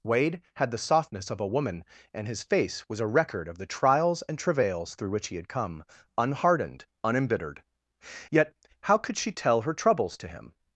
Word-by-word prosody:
Wade 145 - +2
had 135 -4 0
the 115 - -3
softness 115 -7 +1
of - - -5
a 100 - -1
woman, 115 - -2 0.3
and 105 -1 -7
his 110 -3 -6
face - - 0
was 110 +1 -6
a 110 - +1
record 115 - +1
of 85 - -13
the 95 - -9
trials 160 +6 +4
and 155 -3 -7
travails 95 - 0
through 100 - -6
which 105 +1 -2
he - - -10
had 85 +1 -10
come 90 - -5 0.3
unhardened, 135 - +2 0.2
unembittered. 125 +2 0 0.7
Yet 155 0 +4 0.3
how 205 +2 +5
could 245 +2 -6
she 225 - -1
tell 115 - +2
her 160 - -1
troubles 225 +8 +2
to - - -11
him? - - -16
120 Hz, 190 wpm, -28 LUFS, 105-160 Hz, 0.7 s, how